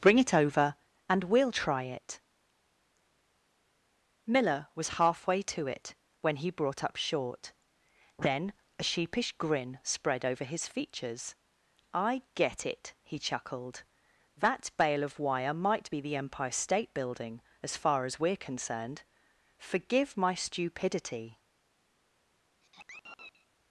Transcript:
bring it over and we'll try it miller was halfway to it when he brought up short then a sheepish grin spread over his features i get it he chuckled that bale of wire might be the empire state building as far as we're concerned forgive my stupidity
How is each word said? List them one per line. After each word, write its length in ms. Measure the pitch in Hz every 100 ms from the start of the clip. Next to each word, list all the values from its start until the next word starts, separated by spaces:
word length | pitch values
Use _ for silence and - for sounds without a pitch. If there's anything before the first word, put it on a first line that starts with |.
bring 160 | 190 233
it 160 | 254
over 420 | 165 147 151 143 - _ _ -
and 160 | 185
we'll 260 | 180 233 269
try 320 | - - 131
it 360 | 127 127 - - _ _ _ _ _ _ _ _ _ _ _ _ _ _ _ _ _ _ _ _
miller 420 | - 254 208 143 156
was 240 | - 156 -
halfway 460 | 170 165 - 185 -
to 140 | - 139
it 260 | - - - _ _
when 160 | 160 143
he 120 | 175
brought 340 | 175 143 131
up 120 | 135
short 580 | - - 156 127 - - _ _ _ _ _ _ -
then 360 | 147 135 190 - _ -
a 40 |
sheepish 480 | 175 - 165 240 240
grin 460 | - 160 147 123 131
spread 420 | - - 160 127
over 180 | 131 127
his 240 | 127 165 -
features 680 | - 147 - 123 117 - - _ _ _ _ _
i 300 | 175 214 262 _
get 320 | - 147 -
it 280 | - - - _
he 160 | - 151
chuckled 640 | - 127 - 127 127 - - _ _ _ _
that 360 | - 220 262 -
bale 280 | - 156 147
of 160 | 143 -
wire 340 | 143 131 131
might 380 | 160 190 214 -
be 100 | 151
the 160 | 143
empire 360 | 143 139 - 131
state 420 | - - 190 226
building 480 | - 127 120 117 117 _ _
as 140 | -
far 300 | - 160 139
as 140 | 127 -
we're 240 | 165 196
concerned 600 | - 127 - 117 117 147 - _ _ _ _ _
forgive 580 | - 185 - 254 277
my 180 | - 180
stupidity 1040 | 180 - - 170 - 190 196 - 117 113 113 _ _ _ _ _ _ _ _ _ _ _ _ _ 1077 - 1077 1077 1077 1077 1077 _ _ _